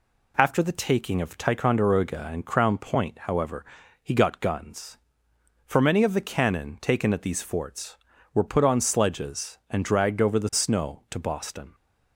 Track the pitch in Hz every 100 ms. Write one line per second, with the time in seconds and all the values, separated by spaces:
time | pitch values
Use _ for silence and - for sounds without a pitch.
0 | _ _ _ - 139 - 170 - - 127
1 | - 95 82 - - 120 127 117 104 95
2 | 90 76 76 82 - - 113 98 - 139
3 | 85 - - 87 80 76 - - - _
4 | - 120 92 - 95 76 76 - - -
5 | _ _ _ _ _ _ _ 139 139 190
6 | 226 190 - - 123 87 73 76 - 127
7 | 110 95 95 85 - 90 67 - - -
8 | _ _ _ 107 - 147 143 127 - -
9 | 101 87 73 69 - - _ 98 92 101
10 | 101 104 110 107 104 - - 101 71 73
11 | _ - 85 76 - - 69 _ _ _
12 | _